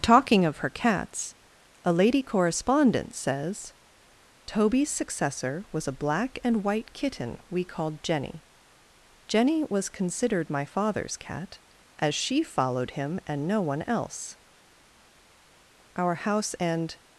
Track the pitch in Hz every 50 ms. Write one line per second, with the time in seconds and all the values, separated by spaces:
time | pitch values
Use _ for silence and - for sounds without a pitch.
0 | - - 233 262 254 - 233 190 180 156 151 - - 139 - - - - 190 165
1 | - - - - - - - - - - - - - - _ - - 180 170 170
2 | 190 233 254 277 262 - - 196 180 170 165 - - - 262 302 302 233 156 -
3 | - - - - - 143 131 139 147 170 208 - - - - - - _ _ _
4 | - - - - - - _ - _ - - 220 214 214 226 262 285 - - -
5 | 302 - - - 170 139 - - - 127 135 170 214 - - 156 - 147 131 -
6 | 151 147 147 175 233 262 - - - 247 233 214 190 202 208 220 247 - - -
7 | - 277 - - - 233 214 - - - 175 180 180 - - - 160 156 156 151
8 | - - 165 147 127 - - 156 - _ _ _ _ _ _ _ _ _ _ _
9 | _ - - - - - - 214 240 277 320 311 302 - 202 196 190 - - -
10 | 190 180 - - 247 240 220 175 156 - 151 139 143 - - 190 208 214 208 -
11 | - - - - - - - - 180 - - - _ _ - - - _ _ -
12 | 156 147 147 - - - 254 294 320 - - - 131 127 123 127 127 123 - 151
13 | 139 143 170 190 - - 147 143 143 170 214 220 180 147 139 147 - - 240 185
14 | - - - - - - - - _ _ _ _ _ _ - _ _ _ _ _
15 | _ _ _ - _ _ _ _ _ _ _ _ _ _ _ _ - _ _ 180
16 | 180 175 170 160 - 214 208 214 214 - - - 175 170 165 165 165 160 - -
17 | - - _